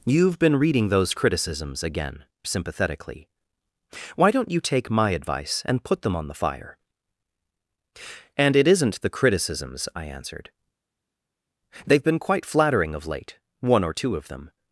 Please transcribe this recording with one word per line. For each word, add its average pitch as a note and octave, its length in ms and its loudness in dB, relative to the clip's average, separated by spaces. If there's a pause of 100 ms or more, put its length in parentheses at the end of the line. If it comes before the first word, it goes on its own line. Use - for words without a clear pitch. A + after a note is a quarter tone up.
"You've E3+ 340 2
been D#3 160 4
reading C3+ 340 2
those F#2+ 240 2
criticisms D#2 720 -2
again," D2+ 420 -8 (200)
sympathetically; E2 840 -6 (880)
"why G3+ 160 6
don't B3 200 -2
you E3+ 100 0
take B2+ 300 -2
my A2 220 2
advice D2 520 -6
and B2+ 200 -2
put - 180 -2
them G2 120 -2
on D#2 140 -6
the C#2 80 -12
fire?" C2+ 400 -6 (1600)
"And C#3+ 180 4
it C#3 140 6
isn't D#3 320 4
the F#2+ 100 -2
criticisms," D2+ 840 -2
I E2 100 -10
answered; C#2 460 -14 (1300)
"they've D3 180 4
been D#3+ 180 2
quite - 240 -2
flattering A#2+ 500 2
of D2+ 100 -8
late D#2 320 -10 (220)
one A#2+ 240 4
or D#2+ 100 -2
two A#2 220 -4
of D2+ 140 -8
them." C#2+ 240 -14 (180)